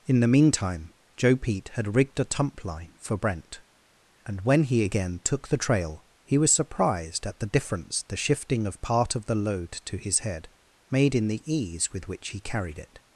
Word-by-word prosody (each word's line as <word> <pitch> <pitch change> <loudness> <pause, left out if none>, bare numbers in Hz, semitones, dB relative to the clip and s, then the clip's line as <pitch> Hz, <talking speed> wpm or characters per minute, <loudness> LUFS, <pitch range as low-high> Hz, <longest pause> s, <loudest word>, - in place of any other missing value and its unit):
In 130 -2 +4
the 120 - +5
meantime 100 - +4 0.2
Joe 125 +1 +5
Pete 110 -7 -5
had 105 -2 -4
rigged 135 +2 +3
a 135 - +2
tump 140 +2 -3
line 85 0 -11
for 110 - -4
Brent, 95 -7 -5 0.6
and 100 -3 -8
when 135 +9 +5
he 125 -6 +2
again 95 -3 -2
took 140 -1 -1
the 150 - +2
trail 90 - -1 0.2
he 140 - +2
was 155 +1 +6
surprised 90 - +1
at - - -10
the - - -4
difference - - -2
the - - -9
shifting 135 -6 0
of 95 -1 -7
part 120 +1 +1
of 115 -5 -5
the 115 - -1
load 100 -5 -3
to - - -8
his - - +2
head - - -8 0.4
made 135 +1 +4
in 115 -4 +1
the 110 0 -4
ease 130 - -2
with - - -10
which - - -8
he 100 - -9
carried 95 -6 -6
it. - - -18
115 Hz, 200 wpm, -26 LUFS, 95-135 Hz, 0.6 s, was